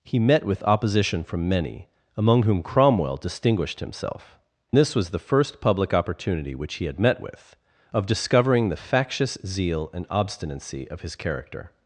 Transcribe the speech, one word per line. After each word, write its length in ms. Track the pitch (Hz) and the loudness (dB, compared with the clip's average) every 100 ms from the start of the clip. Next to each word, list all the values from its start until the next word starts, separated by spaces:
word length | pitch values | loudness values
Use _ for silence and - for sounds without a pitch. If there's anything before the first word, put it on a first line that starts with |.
He 160 | - 127 | -2 2
met 240 | 117 156 | 4 4
with 200 | 98 98 | 2 -2
opposition 600 | - 104 110 104 98 87 | 2 2 2 0 0 -4
from 240 | 82 87 85 | -4 -4 0
many, 400 | 92 71 55 - _ _ - | 0 -2 -8 -18 _ _ 0
among 260 | 110 120 | 4 4
whom 200 | 110 95 | 4 0
Cromwell 540 | - 135 139 107 71 67 | 2 4 6 4 0 -4
distinguished 640 | 87 - 120 107 73 - | -6 -2 0 0 -2 -6
himself; 580 | - - - - - _ _ _ _ 131 | -10 -8 -8 -8 -16 _ _ _ _ 2
this 200 | 151 120 | 4 2
was 140 | 85 | -2
the 80 | 98 | -4
first 420 | - 135 147 - | 0 0 0 0
public 320 | 117 98 95 | 0 2 2
opportunity 640 | 90 - 85 - 85 69 | 2 0 -4 -4 -4 -4
which 220 | 65 76 - | -8 -8 -6
he 100 | 85 | -6
had 140 | 71 | 0
met 200 | 117 - | 0 0
with, 360 | - - - _ _ _ _ | -6 -14 -20 _ _ _ _
of 140 | 117 101 | -4 0
discovering 640 | 107 - 127 127 123 107 | -2 2 2 4 2 2
the 60 | 76 | -2
factious 640 | - 131 131 - 135 - 95 | 0 -2 0 -4 -4 -4 -8
zeal 440 | 95 87 80 78 | -2 -2 -2 -4
and 140 | 90 90 | -8 -4
obstinacy 800 | 98 101 - 82 71 - 69 65 | -2 -2 -4 -8 -8 -10 -12 -10
of 120 | 82 | -10
his 140 | 82 - | -12 -8
character. 560 | 85 67 - - - _ | -6 -6 -8 -16 -16 _